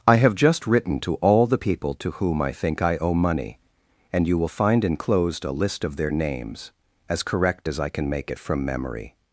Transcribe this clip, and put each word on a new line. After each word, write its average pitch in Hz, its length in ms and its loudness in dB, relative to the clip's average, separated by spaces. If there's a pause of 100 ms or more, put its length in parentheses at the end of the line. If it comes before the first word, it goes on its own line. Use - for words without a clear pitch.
I 117 80 8
have 117 200 4
just 151 300 2
written 113 360 0
to 85 140 -2
all 107 300 4
the 120 120 0
people 76 400 -2
to - 180 -6
whom 82 280 -2
I 69 120 -2
think 78 280 -2
I 85 180 0
owe 85 160 -2
money, 80 440 0 (540)
and 87 140 2
you 87 120 2
will 82 100 0
find 110 360 2
enclosed 87 600 0
a 71 60 -4
list 87 320 -4
of 73 140 -6
their 78 140 -2
names, 69 600 -6 (380)
as 87 140 -4
correct 90 460 -2
as 76 140 -4
I 73 80 -2
can 73 200 -4
make 71 220 -4
it 64 100 -8
from 71 280 -4
memory. 64 480 -6 (180)